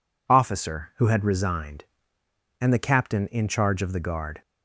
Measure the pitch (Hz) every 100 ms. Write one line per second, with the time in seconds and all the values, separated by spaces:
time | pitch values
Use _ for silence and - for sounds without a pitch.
0 | _ _ - 131 127 95 - 78 80 -
1 | 113 113 104 95 95 85 76 76 - _
2 | _ _ _ _ _ _ 127 120 - 131
3 | - 107 101 117 107 - 101 92 92 92
4 | 82 82 78 76 _ _